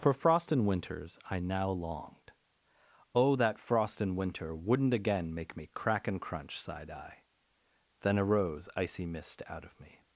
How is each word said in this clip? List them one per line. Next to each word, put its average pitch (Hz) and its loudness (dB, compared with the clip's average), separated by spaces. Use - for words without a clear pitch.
For 139 6
frost 165 4
and 131 4
winters 85 -2
I 95 0
now 95 0
longed: 82 -6
"Oh, 135 6
that 113 2
frost 110 0
and 95 0
winter 85 -4
wouldn't 123 2
again 98 0
make 82 -8
me 78 -10
crack - -2
and 95 -2
crunch!" 73 -8
sighed 76 -10
I: 76 -14
then 101 2
arose 98 2
icy 90 -2
mist 80 -8
out 82 -10
of - -20
me. 76 -20